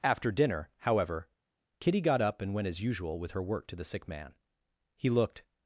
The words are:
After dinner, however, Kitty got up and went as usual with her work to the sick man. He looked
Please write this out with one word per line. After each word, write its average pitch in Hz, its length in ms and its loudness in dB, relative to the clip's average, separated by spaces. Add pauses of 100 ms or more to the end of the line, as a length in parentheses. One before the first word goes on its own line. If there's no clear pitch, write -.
After 123 280 2
dinner, 101 460 2
however, 87 520 0 (480)
Kitty 185 220 2
got 151 200 2
up 104 220 0
and 98 100 -4
went 104 140 -2
as 87 160 -4
usual 90 380 -4
with 85 100 -6
her 95 120 -4
work 92 260 -4
to 92 80 -10
the 87 80 -8
sick - 240 -6
man. 76 260 -10 (600)
He 131 140 0
looked 120 340 2 (220)